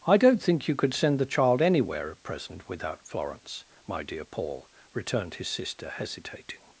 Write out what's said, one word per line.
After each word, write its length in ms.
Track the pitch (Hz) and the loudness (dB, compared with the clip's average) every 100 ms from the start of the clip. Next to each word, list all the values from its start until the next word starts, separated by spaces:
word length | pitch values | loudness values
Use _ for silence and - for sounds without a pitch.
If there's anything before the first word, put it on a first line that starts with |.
| - | 6
"I 100 | 196 | 6
don't 240 | 254 247 | 8 6
think 260 | - 165 - | 2 2 0
you 80 | |
could 200 | 143 135 | 0 0
send 240 | - 151 139 | 2 2 2
the 80 | 135 | 0
child 340 | - 131 127 | 4 4 6
anywhere 500 | 170 170 95 76 76 | 4 4 2 -2 -6
at 120 | - | -8
present 440 | - 76 - 87 - | -8 -8 -8 -14 -10
without 400 | 87 82 80 - | -8 -6 -8 -8
Florence, 580 | 92 73 71 - - - - | -6 -4 -6 -12 -14 -16 -18
my 160 | - 85 | -8 -8
dear 240 | 76 80 | -6 -10
Paul," 420 | 76 - 78 67 - - - | -8 -6 -6 -6 -12 -20 -12
returned 420 | 117 - 120 87 | -10 -4 -4 -4
his 120 | - - | -8 -8
sister, 420 | - 92 - 73 | -8 -8 -10 -12
hesitating. 720 | - - - - - - - - _ | -10 -10 -10 -14 -16 -16 -18 -20 _